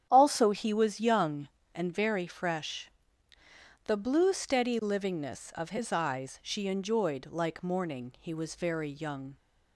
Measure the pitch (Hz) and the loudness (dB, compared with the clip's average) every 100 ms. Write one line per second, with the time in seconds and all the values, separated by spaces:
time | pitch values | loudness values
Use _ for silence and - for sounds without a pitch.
0 | _ 254 285 - 208 202 220 214 220 190 | _ 8 8 6 4 4 -2 2 0 2
1 | 226 226 160 147 147 _ _ 170 175 170 | 2 4 2 -2 -10 _ _ -4 -4 0
2 | 214 208 175 - 180 160 - - - _ | 0 0 -4 -4 -4 -4 -6 -10 -14 _
3 | _ _ _ - - - - _ - 208 | _ _ _ -20 -20 -20 -20 _ -4 -2
4 | 220 294 370 370 - 254 247 233 214 202 | 2 4 4 2 0 0 2 0 0 -2
5 | 196 175 139 - - - 165 214 226 175 | -2 -4 -6 -8 -12 -10 -6 -6 -2 -2
6 | 156 131 131 - - 208 196 190 190 226 | 0 -4 -8 -12 -8 -6 -2 -4 0 0
7 | 185 135 147 160 165 - 180 185 175 131 | 0 -2 -6 -4 -4 -2 -2 -2 -2 -6
8 | 123 - - 160 160 - 175 165 151 143 | -10 -12 -10 -6 -6 -4 -2 -2 -4 -6
9 | 156 139 135 139 _ _ _ | -8 -6 -10 -14 _ _ _